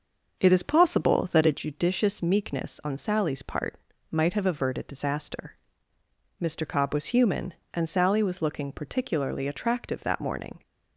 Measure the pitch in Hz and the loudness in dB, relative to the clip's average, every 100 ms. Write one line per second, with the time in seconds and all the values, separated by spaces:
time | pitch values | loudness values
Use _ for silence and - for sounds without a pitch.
0 | _ _ _ _ 190 185 - 311 349 - | _ _ _ _ 4 4 4 4 6 4
1 | - - 175 160 160 - 151 - 175 - | 4 2 4 4 4 0 -8 -2 -2 2
2 | 202 - 170 202 - - - - 147 139 | 0 0 0 0 0 -6 -6 -6 -6 -4
3 | - 214 180 135 - - - - _ _ | -2 0 0 -4 -4 -4 -4 -8 _ _
4 | _ 160 160 208 190 156 131 127 - 135 | _ 0 2 2 0 0 -2 -2 -8 -4
5 | 143 147 - - 160 _ _ _ _ _ | -2 -2 -4 -8 -10 _ _ _ _ _
6 | _ _ _ _ 170 - 156 147 139 147 | _ _ _ _ -4 -2 -2 0 0 0
7 | - 247 240 135 113 - _ 170 165 185 | 2 4 4 2 -4 -10 _ -4 0 2
8 | 180 214 202 180 156 - 139 - 147 - | 2 2 0 0 -2 -2 -8 -6 -4 -4
9 | 254 151 135 135 139 - 233 240 - - | -2 -2 -2 -2 -4 -2 -2 -2 -4 -6
10 | - - 127 69 - - _ _ _ | -2 -2 -2 -4 -8 -14 _ _ _